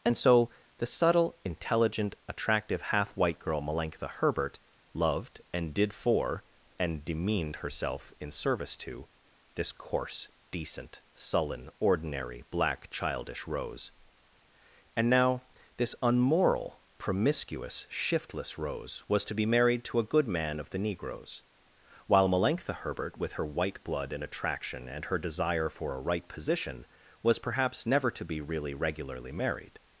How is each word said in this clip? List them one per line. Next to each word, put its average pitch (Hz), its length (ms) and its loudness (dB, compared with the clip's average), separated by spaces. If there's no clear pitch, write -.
And 120 140 4
so 123 320 8
the 120 80 -2
subtle 170 480 4
intelligent 107 680 2
attractive 104 540 0
half - 340 0
white 87 220 2
girl 78 240 -2
Melanctha 78 480 -4
Herbert 73 500 -2
loved 82 460 0
and 85 200 -2
did 104 200 2
for, 78 500 0
and 80 260 -2
demeaned 85 520 -2
herself 71 600 -6
in 76 120 -8
service 117 460 -2
to 64 280 -10
this - 180 -2
coarse, - 580 -6
decent, - 520 -8
sullen, 71 560 -2
ordinary, 73 720 0
black, 80 400 -2
childish - 580 -6
Rose 65 440 -6
and 117 120 4
now 127 320 4
this - 260 0
unmoral 123 760 2
promiscuous 95 920 0
shiftless - 680 -4
Rose - 500 -6
was 104 160 4
to - 120 -4
be 107 100 2
married 120 400 2
to - 140 2
a 110 140 -2
good 151 140 6
man 80 320 -2
of 73 120 -10
the 95 80 -2
negroes, 92 640 -6
while 98 200 8
Melanctha 101 460 2
Herbert 76 440 -6
with 82 160 -2
her 82 120 -2
white 85 380 -2
blood 71 280 -4
and 73 120 -4
attraction 69 680 -6
and 73 160 -8
her 95 120 -2
desire 82 520 0
for 73 260 -4
a 65 60 -6
right 85 260 -2
position 76 580 -4
was 113 160 4
perhaps 127 460 -2
never 135 260 2
to - 140 -8
be 78 160 -4
really 73 320 -2
regularly 69 580 -4
married. 92 480 -6